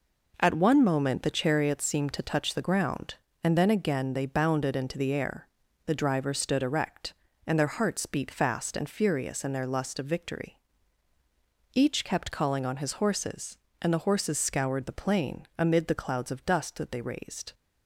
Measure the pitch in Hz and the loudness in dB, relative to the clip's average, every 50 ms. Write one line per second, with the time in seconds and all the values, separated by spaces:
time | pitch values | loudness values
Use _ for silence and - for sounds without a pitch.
0 | _ _ _ _ _ _ _ - - 175 - 156 175 220 269 294 262 190 160 147 | _ _ _ _ _ _ _ 2 2 2 4 4 4 6 8 8 8 6 6 4
1 | 143 135 123 - - 151 - - - 165 151 151 147 147 143 - - - - 147 | 2 2 0 0 -2 -2 -2 0 2 2 4 4 2 2 0 -2 -4 -2 0 0
2 | 143 143 - - - - - 147 - - - - 131 - 185 196 175 127 - - | 0 -2 -2 -6 -6 -2 -4 -2 -2 -2 -4 -4 0 0 0 2 2 0 -2 -6
3 | - - - _ _ _ _ _ - 165 165 165 180 202 220 190 - 160 143 131 | -8 -12 -14 _ _ _ _ _ 0 2 4 4 4 4 4 2 0 -2 -2 0
4 | 131 131 127 135 135 135 _ 156 156 160 160 151 139 139 135 135 131 131 - 139 | -2 -2 -2 -2 -4 -2 _ 0 2 2 2 2 2 0 0 -2 -4 -4 -4 -2
5 | 139 131 143 143 131 - - - - _ _ _ _ _ _ _ _ - 156 - | -2 0 0 -2 -2 -4 -6 -10 -16 _ _ _ _ _ _ _ _ -4 -2 0
6 | 147 139 135 135 131 143 143 - - - 143 131 131 123 139 156 131 - _ - | 2 2 2 2 0 -2 -2 -2 -2 0 0 0 0 0 0 0 -2 -2 _ -14
7 | - - - _ _ _ _ _ _ - 165 156 151 143 - - 226 185 - - | -14 -14 -14 _ _ _ _ _ _ 0 2 2 2 2 2 0 -2 0 0 -4
8 | - - - 143 131 - - - 156 127 110 110 - - - - 147 - - - | -6 -4 -4 -4 -4 -4 0 0 0 0 0 -2 -6 -8 -6 -6 -8 -8 -2 0
9 | 214 202 165 131 123 - - - - 139 135 135 131 127 135 131 131 - - - | 2 2 2 0 -2 -6 -8 -6 -4 -4 -2 -2 -2 -2 -2 -2 -4 -4 -6 -8
10 | 135 139 165 175 _ - - - - - _ _ _ _ _ _ _ _ _ _ | -4 -2 -4 -4 _ -8 -8 -8 -10 -12 _ _ _ _ _ _ _ _ _ _
11 | _ _ _ _ _ _ _ _ _ _ _ _ _ _ _ 254 277 302 - - | _ _ _ _ _ _ _ _ _ _ _ _ _ _ _ 4 4 4 4 -2
12 | - - - - - - - - 156 139 139 135 127 127 131 139 151 131 - - | -2 -2 -2 -2 -2 -4 -4 -2 0 0 0 0 0 -2 -2 -4 -6 -6 -2 0
13 | 208 208 190 - - - - - - - - _ _ _ _ _ - 170 165 165 | 0 0 0 0 -4 -6 -8 -8 -12 -14 -14 _ _ _ _ _ 0 2 2 2
14 | - 196 202 202 - - 151 - - - - 147 135 131 131 135 131 - - - | 2 0 0 0 0 -2 -2 -2 -2 -2 0 0 0 0 -2 -4 -4 -6 -10 -4
15 | - - 208 202 143 120 - - - - _ - 165 165 165 170 160 - 156 - | 0 0 2 2 0 -2 -6 -10 -14 -16 _ 0 2 4 4 4 4 2 -2 -2
16 | - - 131 127 123 - 131 131 _ - 180 160 - - _ - 151 - - 120 | 0 -4 -4 -4 -2 -6 -8 -4 _ 0 0 2 0 -4 _ -8 -8 -6 -6 -6
17 | 117 123 - - - - - - - - - _ _ _ _ _ _ | -6 -6 -8 -8 -10 -12 -14 -14 -14 -14 -16 _ _ _ _ _ _